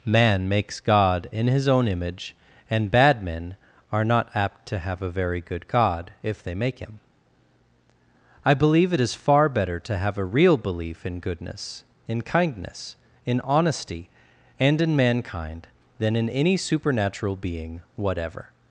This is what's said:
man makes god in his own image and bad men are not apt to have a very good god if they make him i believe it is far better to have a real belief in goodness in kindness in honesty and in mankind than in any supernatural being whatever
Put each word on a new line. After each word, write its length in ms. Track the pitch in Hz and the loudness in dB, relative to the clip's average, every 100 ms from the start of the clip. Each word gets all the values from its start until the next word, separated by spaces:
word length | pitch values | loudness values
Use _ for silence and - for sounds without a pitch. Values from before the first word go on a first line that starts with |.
man 460 | 110 113 117 98 95 | 4 4 4 2 2
makes 300 | 101 - - | -2 -2 -6
god 500 | - 104 95 90 - | 2 4 4 2 -4
in 160 | 107 120 | -2 0
his 200 | 135 135 | 2 2
own 200 | 127 117 | 2 2
image 480 | 90 87 92 - _ _ _ _ | 0 -4 -6 -14 _ _ _ _
and 180 | 110 104 | -2 2
bad 340 | 120 143 123 | 4 4 4
men 300 | 90 82 87 95 _ _ _ | -4 -6 -8 -14 _ _ _
are 120 | 107 | -2
not 260 | 110 117 - | 2 2 0
apt 320 | 107 98 _ - | -2 -2 _ -8
to 120 | 104 | -6
have 240 | 92 90 | -4 -4
a 80 | 95 | -4
very 300 | 92 90 87 | -2 -2 -4
good 260 | - 87 - | -6 -10 -2
god 440 | 123 107 85 85 - | 0 2 0 -8 -10
if 200 | - 107 | -8 -8
they 120 | 92 | -8
make 240 | 90 123 - | -4 -6 -6
him 200 | 90 107 _ _ _ _ _ _ _ _ _ _ _ _ _ _ | -16 -16 _ _ _ _ _ _ _ _ _ _ _ _ _ _
i 120 | 139 | 0
believe 380 | 143 151 160 180 | 4 4 4 4
it 80 | 170 | 2
is 120 | 117 | 0
far 340 | - - 143 151 | 0 2 4 4
better 320 | 120 90 87 | 2 0 -4
to 160 | - 95 | -4 -2
have 200 | 101 101 | -2 -2
a 80 | |
real 320 | 95 120 180 143 | -2 4 4 4
belief 480 | 101 85 82 82 | 0 -4 -6 -8
in 140 | 92 90 | -8 -6
goodness 640 | 95 87 87 - - - _ _ - | -6 -6 -8 -12 -14 -16 _ _ -8
in 160 | 117 | -6
kindness 720 | - 170 175 107 85 - - - _ _ - | -2 0 0 -4 -12 -14 -18 -20 _ _ -4
in 140 | 123 | -4
honesty 680 | 127 143 170 - - 85 85 _ _ _ _ _ | 0 2 2 -2 -8 -12 -12 _ _ _ _ _
and 220 | 135 151 | 2 2
in 140 | 165 | 2
mankind 720 | 147 123 120 117 87 78 82 - _ _ _ | 2 2 0 -4 -8 -8 -10 -16 _ _ _
than 160 | 107 | -2
in 140 | 113 113 | 0 -2
any 280 | 131 165 190 | 0 0 0
supernatural 800 | - 156 151 120 101 - 101 | 0 -2 0 0 -2 -2 -4
being 460 | 95 98 82 80 82 - | -4 -6 -6 -8 -12 -14
whatever 560 | - 98 87 82 - - _ _ | -4 -4 -2 -6 -10 -16 _ _